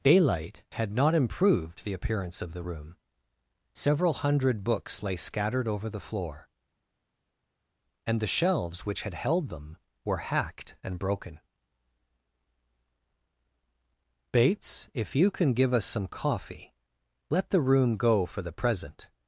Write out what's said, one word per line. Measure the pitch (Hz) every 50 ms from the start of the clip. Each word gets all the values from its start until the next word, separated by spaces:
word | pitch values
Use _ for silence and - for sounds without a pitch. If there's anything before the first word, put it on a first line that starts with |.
| _
Daylight | 131 165 196 175 127 90 80 80 - - - _ _
had | - - 113 101
not | 104 120 139 156 165
improved | 160 131 110 - - 180 208 156 90 80 82 - - -
the | 104 95
appearance | 90 - - 113 101 92 87 - -
of | 95 82 82
the | 87
room. | 87 87 85 78 76 78 85 _ _ _ _ _ _ _ _ _ _ _ _ _ _ _ _
Several | - - 143 147 143 180 175 143
hundred | - - 143 147 143 131 131 120 104 98
books | 117 113 92 - - - - -
lay | 98 95
scattered | 87 - - - 107 104 107 117 131 120
over | 110 104 101 107 110
the | 101 98
floor, | - - 113 101 90 80 73 76 - _ _ _ _ _ _ _ _ _ _ _ _ _ _ _ _ _ _ _ _ _ _ _ _ _ _ _ _ _ _ _ _
and | 113 113 113
the | 107
shelves | 95 - - 170 185 180 127 90 85 87 - -
which | 104 98 - -
had | 101 85
held | - - 123 160 185 160 107
them | 87 73 73 76 82 _ _ _ _ _ _
were | 104 95 87 - -
hacked | 147 151 113 80 - - - - - _ -
and | - 92 87
broken. | 95 95 101 98 - 87 82 - _ _ _ _ _ _ _ _ _ _ _ _ _ _ _ _ _ _ _ _ _ _ _ _ _ _ _ _ _ _ _ _ _ _ _ _ _ _ _ _ _ _ _ _ _ _ _ _ _ _ _ _ _ _ _ _ _ _
"Bates, | - 120 117 151 208 - - - - - - - _
if | 123 107 - -
you | 131 175 202
can | - - 180 139 120
give | 120 131 127 127
us | 117 -
some | - - 113 98
coffee,? | 92 - - - 147 123 95 - - - - - _ _ _ _ _ _ _ _ _ _ _ _ _
Let | 147 180 - _
the | - 175
room | 135 131 135 135 131 120 113
go | 98 - 117 113 104 90
for | - - 104 87
the | 82 -
present." | - - 123 113 92 82 78 - - - - _ _ _